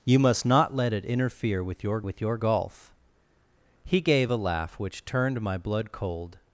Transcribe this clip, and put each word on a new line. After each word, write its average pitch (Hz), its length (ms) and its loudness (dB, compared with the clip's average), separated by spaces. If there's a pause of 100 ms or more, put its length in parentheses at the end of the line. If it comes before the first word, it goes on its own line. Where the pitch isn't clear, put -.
"You 127 140 6
must 131 260 4
not 135 300 4
let 123 180 0
it 104 120 -4
interfere 120 580 -2
with 92 200 -6
your 107 180 -2
with 98 180 -8
your 110 180 -2
golf." 110 560 -2 (920)
He 185 160 2
gave 135 300 2
a 123 80 0
laugh 85 420 -2
which - 260 -8
turned 127 360 -2
my 98 160 -2
blood 104 340 -4
cold. 87 480 -8 (140)